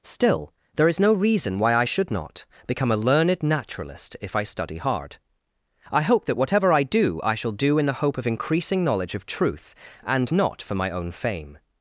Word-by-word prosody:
Still, 75 0 +1 0.2
there 155 - +5
is 165 +1 0
no 205 +2 +6
reason 200 - +1
why 115 +2 +3
I 120 +1 +4
should 190 +9 0
not 95 -8 -6 0.2
become 125 0 -1
a 110 - +3
learned 155 +10 +3
naturalist 150 0 -3
if - - -10
I - - +1
study 80 - -3
hard. - - -4 0.7
I - - +2
hope 235 +5 +3
that - - -1
whatever 190 +8 +3
I 150 -3 +5
do 215 +10 +1
I 110 - +1
shall 115 +1 -3
do 140 +8 +1
in 145 - +2
the 140 - +1
hope 145 +1 -1
of 125 -1 -5
increasing 160 - 0
knowledge 95 - -1
of - - -7
truth - - -3 0.3
and 130 +2 0
not 195 +4 +1
for 100 - -6
my 95 0 -2
own 85 -1 -6
fame. 75 -3 -6
135 Hz, 205 wpm, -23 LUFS, 110-170 Hz, 0.7 s, no